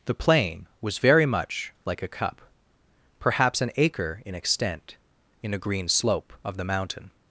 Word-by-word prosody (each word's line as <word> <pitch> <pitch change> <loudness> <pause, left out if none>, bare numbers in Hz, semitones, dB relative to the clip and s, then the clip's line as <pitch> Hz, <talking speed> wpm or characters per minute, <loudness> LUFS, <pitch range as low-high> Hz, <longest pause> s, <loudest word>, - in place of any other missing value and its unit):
The - - -1
plain 100 - +3
was 105 -4 -3
very 150 +5 +7
much 125 -6 -3
like - - -5
a - - -5
cup, - - -6 0.8
perhaps 130 0 +3
an 125 -2 -1
acre 145 - 0
in 95 - -10
extent, 90 - -2 0.5
in 105 - -5
a 100 - -3
green 95 -2 -4
slope 85 - +2
of 100 -2 -7
the 95 - -5
mountain. 95 0 -4
100 Hz, 165 wpm, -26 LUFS, 95-130 Hz, 0.8 s, very